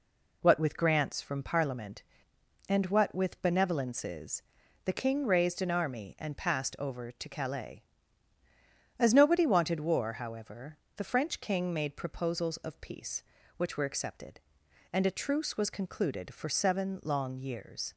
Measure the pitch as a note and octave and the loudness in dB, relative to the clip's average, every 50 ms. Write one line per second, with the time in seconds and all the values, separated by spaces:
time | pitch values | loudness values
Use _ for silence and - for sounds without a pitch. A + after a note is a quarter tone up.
0 | _ _ _ _ _ _ _ _ - F3 - - D#3+ D3 - - E3 E3 D#3 D3+ | _ _ _ _ _ _ _ _ 6 6 6 6 4 0 0 2 2 4 4 4
1 | C#3+ - - - - - C#3+ C#3 C3+ - - E3 D#3+ C#3 B2+ B2 G#2+ G2 G#2+ - | 2 0 -4 -10 -6 -6 -6 -6 -4 0 2 2 2 2 0 -4 -6 -8 -10 -12
2 | _ _ _ _ _ _ _ _ _ _ _ _ - - G3 G3+ F#3+ F3 G3 G#3+ | _ _ _ _ _ _ _ _ _ _ _ _ -2 0 0 2 2 2 4 2
3 | G#3 - - F3+ F#3+ F3+ - _ - F3 E3+ F#3 F#3+ F3 F3 C#3+ C3 B2 A#2+ - | 2 2 2 0 -2 -2 -2 _ 0 2 4 4 2 2 2 -2 -2 -4 -6 -6
4 | - G2 F2 D#2 D#2 - - - _ _ _ _ _ _ _ _ _ - F3+ - | -6 -6 -6 -8 -8 -8 -10 -10 _ _ _ _ _ _ _ _ _ -2 -2 0
5 | - C4 C4+ C#4+ C#4+ A#3 F#3 F3 F3 F3 E3+ - F#3 F3 F3 F3 E3+ C#3 B2+ A2+ | 0 0 0 0 2 2 4 4 4 2 0 -2 -2 0 0 0 0 -2 -4 -6
6 | G2+ F#2+ - - - D3+ C#3+ - - F3+ D3+ C3+ C3+ - - - D3 C#3 B2 B2 | -8 -10 -10 -8 -8 -6 -6 -4 -2 -2 -2 0 -2 -6 -6 -4 -6 -6 -4 -6
7 | A#2+ A#2+ - _ - - - D#3 C#3 B2+ C#3 C3 - A#1+ C#2+ A2 _ _ _ _ | -8 -10 -10 _ -14 -10 -6 -4 -4 -4 -4 -6 -6 -8 -12 -16 _ _ _ _
8 | _ _ _ _ _ _ _ _ _ _ _ _ _ _ _ _ _ _ _ - | _ _ _ _ _ _ _ _ _ _ _ _ _ _ _ _ _ _ _ 2
9 | B3 A3+ G#3+ C#4 C#4+ C#4+ E4+ E4+ E4+ C#4 G#3 F3 D#3+ - E3 D3+ D3+ E3 E3 C3+ | 4 8 10 8 8 8 8 4 4 4 4 4 4 2 0 -2 2 2 2 2
10 | A2 A2 A2 - B2 A#2 A2+ A2+ G#2+ - G#2+ A#2 B2+ - D3 _ _ _ _ - | 2 -2 -4 -6 -8 -8 -8 -10 -12 -12 -12 -12 -12 -12 -14 _ _ _ _ -10
11 | G3 - - B3 D4 E4+ - - - - G3+ F3+ F3+ F3+ E3+ D#3 D3+ C#3+ - - | -6 0 2 0 2 0 -4 -8 -2 -2 0 0 0 0 0 -2 -2 -4 -4 -6
12 | - E3 - - F3 E3+ E3+ - E3+ E3 D#3+ - - D#3+ - _ - - - - | -8 -8 -4 -2 -2 -2 0 0 -2 -4 -4 -4 -8 -10 -10 _ -14 -12 -12 -12
13 | - - - - _ _ _ _ _ - _ - - - - - C#3+ C#3 - - | -10 -10 -10 -10 _ _ _ _ _ -20 _ -4 -4 -2 0 -2 -2 -2 -2 -4
14 | - A2 - _ - - - - _ _ _ _ _ _ _ - _ _ - F#3+ | -6 -6 -8 _ -16 -16 -16 -20 _ _ _ _ _ _ _ -20 _ _ -2 2
15 | F#3+ F#3+ - - - - C#4+ D4+ D#4 - - - G#3 - - - F#3+ - - - | 2 2 0 -2 -2 0 0 0 0 -2 -2 -2 -4 -2 -2 -6 -6 -8 -2 -2
16 | G#3 D3+ B2+ F#2+ F2+ - - - - D3+ - - - F#3+ F3+ F#3+ F#3+ F#3+ F#3+ - | -2 0 0 -4 -8 -8 -10 -8 -6 -4 -2 0 0 0 0 0 -2 -4 -6 -6
17 | - D#3 D3 C#3 C3+ C3 C3 C3 C3 C3+ B2 G#2+ G2 - G#2 - - - - | -4 -2 -2 0 -2 -4 -6 -6 -6 -6 -6 -8 -10 -12 -12 -10 -10 -10 -10